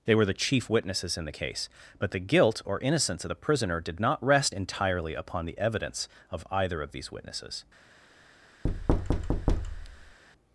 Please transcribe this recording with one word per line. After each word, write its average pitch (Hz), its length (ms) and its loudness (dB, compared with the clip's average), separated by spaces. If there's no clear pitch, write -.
They 113 100 8
were 110 100 8
the 95 80 0
chief - 360 0
witnesses 95 480 0
in 85 80 -4
the 73 60 -6
case, - 400 -6
but 101 120 -2
the 101 80 -2
guilt 135 460 4
or 98 140 -4
innocence 131 460 0
of 87 60 -6
the 87 60 -4
prisoner 104 460 0
did 82 180 -8
not 123 240 0
rest 139 320 4
entirely 90 640 -2
upon 82 300 -6
the - 120 -6
evidence 101 520 -2
of 90 200 -8
either 90 300 0
of 73 100 -6
these - 200 -10
witnesses. - 540 -12